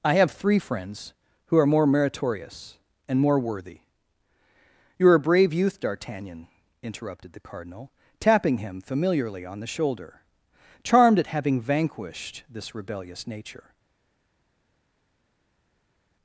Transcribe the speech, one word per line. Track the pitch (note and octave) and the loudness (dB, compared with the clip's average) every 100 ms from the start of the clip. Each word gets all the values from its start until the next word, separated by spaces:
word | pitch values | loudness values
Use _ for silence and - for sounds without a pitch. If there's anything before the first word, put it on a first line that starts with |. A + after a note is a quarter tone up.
I | D3+ | 2
have | E3+ F3+ | 4 2
three | - G3 G#3 | 2 2 2
friends | - G#2+ F#2 G#2 - _ _ _ _ | 0 -8 -8 -14 -16 _ _ _ _
who | E3 | 4
are | C#3+ | 4
more | D#3 D3 | 4 4
meritorious | C#3+ C#3 - C3 G#2 - - - - _ _ - | 2 0 -2 -4 -4 -10 -18 -20 -20 _ _ -2
and | C3 | 2
more | D3 C#3+ | 4 2
worthy," | A#2 G2+ F2+ - _ _ _ _ _ _ _ _ _ _ _ _ | 0 -6 -10 -20 _ _ _ _ _ _ _ _ _ _ _ _
"You | F#3 | 6
are | |
a | E3 C#3 | 6 6
brave | F3+ F#3+ | 4 4
youth, | E3 F#3+ - | 2 -2 -2
D'Artagnan," | A2+ G2+ - G2+ G2 E2 E2 _ _ _ | -6 -6 -10 -12 -12 -14 -18 _ _ _
interrupted | A2+ G#2 G#2+ F2+ F2+ | -12 -10 -12 -14 -18
the | - - | -20 -14
cardinal, | F#2+ E2+ F#2 C3+ _ _ _ | -14 -14 -16 -18 _ _ _
tapping | G#3+ G#3+ F3 B2 | 4 4 2 -2
him | G2+ F#2 | -4 -12
familiarly | - C3 F#3 E3 A#2 F#2+ | -6 -2 0 -2 -4 -8
on | F2+ G2+ | -12 -12
the | A2+ | -10
shoulder, | - D3+ A2+ E2 - _ _ _ _ _ _ | -4 -4 -4 -12 -20 _ _ _ _ _ _
charmed | - A#3+ A#3+ G3+ | 2 6 6 6
at | D3 D#3 | 2 -4
having | C#3+ C3 | -2 -2
vanquished | A2+ D3 D#3+ - F2+ D#2+ - - _ | 0 -2 -2 -6 -12 -12 -14 -16 _
this | A2+ - | -14 -12
rebellious | A2+ G2 G#2 F2+ F2 - | -12 -10 -10 -10 -14 -12
nature. | G#2+ - - _ _ _ _ _ _ _ _ _ _ _ _ _ _ _ _ _ _ _ _ _ _ _ _ _ _ | -12 -12 -20 _ _ _ _ _ _ _ _ _ _ _ _ _ _ _ _ _ _ _ _ _ _ _ _ _ _